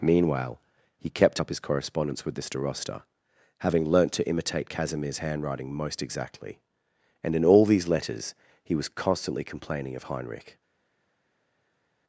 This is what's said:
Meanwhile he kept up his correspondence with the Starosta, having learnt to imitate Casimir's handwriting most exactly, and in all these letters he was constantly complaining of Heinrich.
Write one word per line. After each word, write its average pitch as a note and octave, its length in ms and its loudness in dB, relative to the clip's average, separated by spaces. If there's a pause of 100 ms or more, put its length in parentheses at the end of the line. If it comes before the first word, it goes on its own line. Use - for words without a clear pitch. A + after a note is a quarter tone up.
Meanwhile D2 580 2 (380)
he - 120 -8
kept - 300 4
up D#2+ 120 -4
his D2 100 -6
correspondence D2 640 -4
with D2+ 100 -6
the C#2+ 60 -8
Starosta, - 600 -6 (560)
having E2 260 2
learnt E2 280 4
to - 140 -2
imitate D#2+ 440 -4
Casimir's D2 500 -6
handwriting D2 540 -6
most D2 280 -6
exactly, B1 600 -10 (640)
and D#2+ 120 -2
in D#2+ 100 2
all G2+ 200 10
these F#2+ 240 4
letters D2+ 460 -4 (280)
he E2+ 120 -2
was D2 140 -4
constantly D2+ 540 -4
complaining C2+ 520 -8
of B1+ 100 -12
Heinrich. B1 500 -10 (1500)